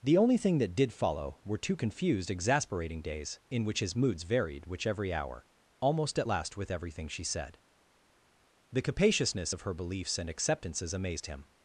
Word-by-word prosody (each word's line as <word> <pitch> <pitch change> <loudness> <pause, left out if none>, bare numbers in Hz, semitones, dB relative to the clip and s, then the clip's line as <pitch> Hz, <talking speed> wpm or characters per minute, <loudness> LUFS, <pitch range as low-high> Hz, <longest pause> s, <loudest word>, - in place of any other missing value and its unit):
The 150 +7 +7
only 235 +5 +8
thing 200 -6 +3
that 115 -9 +1
did 135 +4 +4
follow - - -2
were 105 +1 -3
two 190 - 0
confused 115 - 0
exasperating 85 - +1
days 75 -1 -6
in 115 -3 0
which 105 - 0
his 105 0 -2
moods 120 - +2
varied 85 - 0
which 90 +5 -5
every 105 -4 -1
hour, 70 -6 -5 0.4
almost 150 +2 +2
at - - +2
last 105 -2 -1
with 100 -1 -6
everything 85 -3 -6
she 75 - -7
said. - - -3 1.2
The 130 +1 +1
capaciousness 140 - +3
of 95 - -6
her 95 - -3
beliefs 90 +1 -3
and 85 - -5
acceptances 80 +1 -1
amazed 95 -5 -3
him. 70 -1 -12
100 Hz, 180 wpm, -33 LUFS, 85-130 Hz, 1.2 s, only